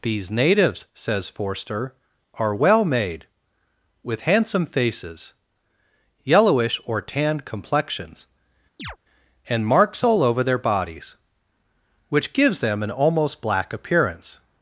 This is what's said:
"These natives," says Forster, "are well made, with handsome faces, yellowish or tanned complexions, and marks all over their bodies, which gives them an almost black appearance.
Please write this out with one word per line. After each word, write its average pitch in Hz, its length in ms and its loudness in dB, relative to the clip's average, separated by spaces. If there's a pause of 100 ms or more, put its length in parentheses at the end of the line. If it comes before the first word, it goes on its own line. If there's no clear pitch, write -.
"These 104 300 -4
natives," 147 640 2
says 101 340 -4
Forster, 107 640 -6 (380)
"are 107 220 -2
well 190 280 4
made, 110 440 -2 (720)
with 117 200 -6
handsome 190 440 0
faces, 113 680 -4 (880)
yellowish 143 600 4
or 107 180 -2
tanned 151 420 -4
complexions, 98 800 -6 (1200)
and 113 180 -2
marks 180 380 2
all 226 180 4
over 123 220 2
their 127 140 0
bodies, 90 580 -4 (920)
which 147 240 0
gives 269 280 2
them 104 240 0
an 104 80 -4
almost 156 500 0
black 98 300 -2
appearance. 117 680 -2 (220)